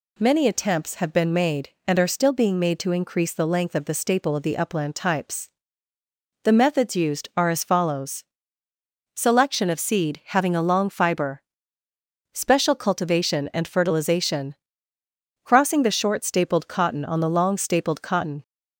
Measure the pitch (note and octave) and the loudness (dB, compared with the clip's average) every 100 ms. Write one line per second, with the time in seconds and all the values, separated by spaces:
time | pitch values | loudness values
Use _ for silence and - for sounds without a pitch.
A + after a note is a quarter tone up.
0 | _ _ A3 D#4 C4 - G#3 E3 - - | _ _ 2 4 2 0 -2 -2 -4 -6
1 | E3 F3 E3 F3 E3+ D3 C#3 _ - F#3 | -2 0 2 0 0 -2 -8 _ -2 0
2 | F3+ - C4+ C4+ A3 F#3 F3 E3+ F#3 F3 | 0 2 0 2 0 2 0 0 -2 -2
3 | F3+ F3 E3+ - D#3+ F3 F3 D#3 D3 D#3 | -2 -2 -2 -2 -2 0 -2 -4 -4 -4
4 | - F#3+ D#3+ D3 D#3 - E3+ D#3+ D3 - | -2 -2 -2 -2 -4 -4 -4 -4 -6 -4
5 | F#3+ D3+ - - - _ _ _ _ _ | -2 -2 -6 -12 -14 _ _ _ _ _
6 | _ _ _ _ - A3 C4+ C#4+ B3+ F#3 | _ _ _ _ 2 4 4 2 -2 0
7 | D#3+ D3 - - F3 E3 - F3+ E3+ C#3+ | -2 -4 -6 -2 0 -2 0 0 0 -4
8 | C3+ - _ _ _ _ _ _ _ _ | -8 -12 _ _ _ _ _ _ _ _
9 | _ - A#3+ A#3+ C#4 - F#3 E3 - G#3+ | _ -2 2 4 2 0 -2 -2 0 0
10 | D#3 D3 - G3 F3+ E3+ E3+ F#3 G3 - | 0 -4 -2 0 0 0 2 2 0 0
11 | E3+ E3+ C#3+ C3+ _ _ _ _ _ _ | 0 0 -4 -6 _ _ _ _ _ _
12 | _ _ _ - - C#4 D4 C#4 G#3 F#3 | _ _ _ -8 2 4 4 0 0 -2
13 | E3+ E3+ F3 D3+ C#3+ E3 E3 F#3 F3 D#3+ | 0 0 2 -2 -2 -4 -2 0 2 0
14 | D#3 F3 - D3+ C#3 - _ _ _ _ | 2 0 0 -4 -6 -12 _ _ _ _
15 | _ _ _ _ - B3 C#4+ D4+ A#3+ - | _ _ _ _ 2 4 4 2 2 0
16 | G#3 G#3 - F#3 F3+ E3+ - - E3+ D3 | -2 -2 -2 -2 2 0 -2 -2 -2 -2
17 | D3 D#3+ D#3+ E3+ F#3 G3 - E3+ E3 D3+ | -4 -2 0 0 0 -2 -2 -2 -2 -6
18 | - F3+ D#3+ D3 _ _ _ | -4 -4 -4 -10 _ _ _